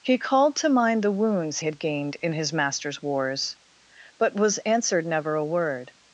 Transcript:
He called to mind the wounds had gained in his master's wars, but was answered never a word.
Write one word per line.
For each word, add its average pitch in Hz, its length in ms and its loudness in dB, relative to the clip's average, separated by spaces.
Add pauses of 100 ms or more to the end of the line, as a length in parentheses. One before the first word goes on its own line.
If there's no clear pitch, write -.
He 254 140 4
called 269 400 2
to 311 120 0
mind 226 340 4
the 208 80 2
wounds 196 500 0
had 156 180 -4
gained 147 420 -4
in 165 100 -2
his 151 220 -4
master's 143 480 -4
wars, 135 540 -4 (640)
but 226 160 2
was 208 240 0
answered 220 440 0
never 156 300 -2
a 151 100 0
word. 151 480 -2 (220)